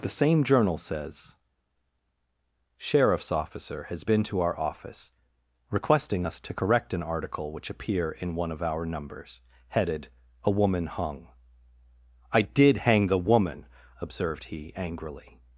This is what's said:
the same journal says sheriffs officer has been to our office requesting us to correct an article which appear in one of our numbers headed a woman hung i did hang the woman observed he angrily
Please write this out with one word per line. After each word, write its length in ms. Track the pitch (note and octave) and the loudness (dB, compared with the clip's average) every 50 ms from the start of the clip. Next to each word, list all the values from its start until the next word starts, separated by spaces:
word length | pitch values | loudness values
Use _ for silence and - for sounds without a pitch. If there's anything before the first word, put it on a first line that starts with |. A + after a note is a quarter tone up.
the 80 | - G#2+ | -4 -6
same 340 | - - D3 D3+ E3 D#3 C#3 | 0 2 2 4 4 4 4
journal 360 | B2+ C#3 B2+ A2 F#2+ E2 D#2+ | 4 4 4 4 2 0 -4
says 560 | - - D#2+ D2+ D2 D#2 - - - - - _ _ _ _ _ _ _ _ _ _ _ _ _ _ _ _ _ _ _ _ _ _ _ _ _ _ _ _ | -4 -6 -6 -6 -6 -8 -10 -12 -14 -16 -18 _ _ _ _ _ _ _ _ _ _ _ _ _ _ _ _ _ _ _ _ _ _ _ _ _ _ _ _
sheriffs 560 | _ - - - D3 C3+ A2 F#2 D#2+ - - | _ -6 0 2 4 4 4 4 2 0 -2
officer 520 | F2 D#2 D#2 - - D#2+ - - D#2 D2 D2 | -2 -2 -2 -4 -10 -12 -10 -8 -10 -10 -8
has 200 | - F2 E2+ | -8 -8 -6
been 220 | - - A2 G#2+ G#2 | 0 2 2 2 2
to 140 | - G#2 F#2 | 0 0 0
our 180 | F2 E2+ E2+ | 0 0 0
office 540 | - D#2 D#2 - - - - - - - - _ _ _ _ _ _ _ _ _ _ _ _ | -2 -4 -4 -4 -8 -14 -14 -14 -14 -16 -18 _ _ _ _ _ _ _ _ _ _ _ _
requesting 540 | G#2 G2+ - - D3+ D3 - - G#2 F2+ | -4 -4 4 4 4 4 4 0 -2 -2
us 160 | F2 E2 - - | -2 -4 -6 -8
to 120 | - - | -10 -10
correct 400 | - - F#2 F#2 A#2 A#2+ - _ | -4 -2 2 2 2 2 2 _
an 100 | - F2 | -6 -4
article 480 | D#2+ D#2+ E2 D#2+ D#2 - - - D#2 D2+ | -4 -4 -4 -4 -4 -6 -8 -8 -8 -8
which 200 | D2+ D2+ - - | -8 -10 -10 -10
appear 420 | G2+ - - - G2+ F2+ E2+ D#2+ | -12 -8 -4 -2 0 0 0 -2
in 220 | - - F2+ F2 E2 | -4 -4 -6 -4 -2
one 180 | E2 F2 E2 | -2 -2 -2
of 100 | D#2+ D2+ | -2 -4
our 220 | E2+ E2 D#2 D#2+ E2 | -4 -4 -2 -4 -4
numbers 560 | E2 D#2+ D2+ D2 C#2+ D2 - - - - - _ _ - - _ _ | -4 -6 -6 -8 -10 -14 -14 -14 -16 -20 -20 _ _ -20 -20 _ _
headed 400 | - A2+ F#2+ E2+ D#2+ D2+ - - _ _ _ _ _ _ - | -2 0 0 0 -2 -4 -8 -14 _ _ _ _ _ _ 0
a 60 | G#2 | 0
woman 360 | G2+ G2+ G#2 G2 F#2 F2+ E2+ | 2 4 2 2 2 0 -2
hung 420 | D#2 - - F2 D2+ C#2+ C#2 E2 - - _ _ _ - _ _ _ _ _ _ _ _ _ _ _ _ _ _ - | -4 -4 -4 -4 -4 -4 -8 -16 -20 -20 _ _ _ -20 _ _ _ _ _ _ _ _ _ _ _ _ _ _ 0
i 100 | - A2+ | 2 2
did 380 | G#2+ - - C#3 C#3 C#3+ B2 - | 2 4 4 6 6 6 6 4
hang 280 | - A#2+ A2+ G#2 G2+ | 4 4 6 6 6
the 120 | F2+ F#2+ F#2 | 4 2 2
woman 480 | F2+ G2+ A#2 A2+ G2 E2 C2+ - - - - - - - - - | 4 4 4 4 4 2 -4 -8 -16 -20 -20 -20 -20 -20 -12 -12
observed 440 | - - - - F2+ E2 D#2 D2 - | -10 -10 -6 -4 -4 -4 -4 -6 -10
he 260 | - E2 D#2 D2+ - - | -12 -12 -10 -12 -10 -8
angrily 680 | - F#2 E2+ E2+ D#2+ D#2+ D#2 C#2+ C#2+ - - - - _ _ _ | -8 -6 -6 -8 -8 -10 -10 -12 -14 -18 -20 -20 -20 _ _ _